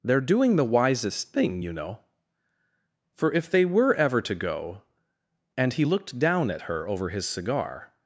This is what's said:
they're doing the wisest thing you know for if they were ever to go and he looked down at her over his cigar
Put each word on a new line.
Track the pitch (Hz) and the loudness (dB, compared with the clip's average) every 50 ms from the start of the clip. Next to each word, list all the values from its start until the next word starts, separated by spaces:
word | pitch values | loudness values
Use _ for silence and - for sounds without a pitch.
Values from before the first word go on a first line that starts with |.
| - | 2
they're | 117 127 135 | 2 2 2
doing | 131 131 190 240 269 254 214 | 4 2 4 4 4 4 4
the | 160 135 113 117 | 4 4 4 4
wisest | 120 123 131 135 113 98 101 - - - _ | 4 4 4 2 0 -2 -4 -4 -6 -10 _
thing | - 277 254 - 92 90 | -2 0 0 0 -2 -4
you | 87 87 82 | -6 -6 -6
know | 78 76 85 110 - _ _ _ _ _ _ _ _ _ _ _ _ _ _ _ _ _ _ _ _ _ _ | -6 -8 -8 -10 -12 _ _ _ _ _ _ _ _ _ _ _ _ _ _ _ _ _ _ _ _ _ _
for | _ - 160 156 139 | _ -2 -2 0 0
if | 170 165 - | 0 -2 2
they | - 185 180 | 2 2 2
were | 180 175 220 247 269 - | 4 4 2 4 4 2
ever | - 156 135 127 120 | 2 2 2 2 0
to | - - 101 | 0 -2 -6
go | 85 92 87 78 78 80 82 95 101 _ _ _ _ _ _ _ _ _ _ _ _ _ _ _ | -4 -4 -4 -4 -6 -8 -10 -12 -14 _ _ _ _ _ _ _ _ _ _ _ _ _ _ _
and | - 131 127 - | 0 0 0 2
he | - | 0
looked | 151 147 185 202 - - - 120 | 2 2 2 -2 -2 -8 -4 0
down | 143 165 180 180 151 104 | 0 2 2 0 0 -2
at | 82 76 | -2 -6
her | - - 85 80 78 | -6 -6 -6 -6 -4
over | 95 101 90 95 87 | -4 -4 -4 -4 -4
his | 90 101 90 | -4 -4 -6
cigar | - - 92 87 107 135 135 87 64 65 - - - _ _ _ | -6 -8 -6 -4 -4 -4 -4 -4 -6 -10 -14 -16 -20 _ _ _